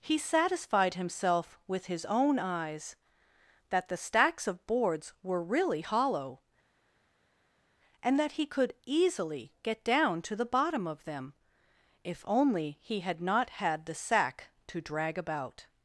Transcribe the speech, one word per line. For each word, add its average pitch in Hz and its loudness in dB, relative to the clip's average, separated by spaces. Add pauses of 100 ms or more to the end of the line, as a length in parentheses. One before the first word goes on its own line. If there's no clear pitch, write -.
He 311 0
satisfied 311 2
himself 175 0
with 190 -4
his 175 -6
own 262 4
eyes 165 -6 (720)
that 185 0
the 175 -4
stacks - 2
of 180 -4
boards 214 0
were 180 -2
really 214 0
hollow, 180 -2 (1600)
and 269 4
that 302 0
he 302 -2
could 262 0 (140)
easily 196 0
get 165 -4
down 233 2
to - -6
the 233 -2
bottom 262 0
of 156 -8
them, 143 -8 (680)
if 175 -10
only 202 2
he 208 -4
had 170 -4
not 208 0
had 160 -2
the 165 -8
sack - 0 (160)
to - -8
drag 160 -4
about. 156 -8 (180)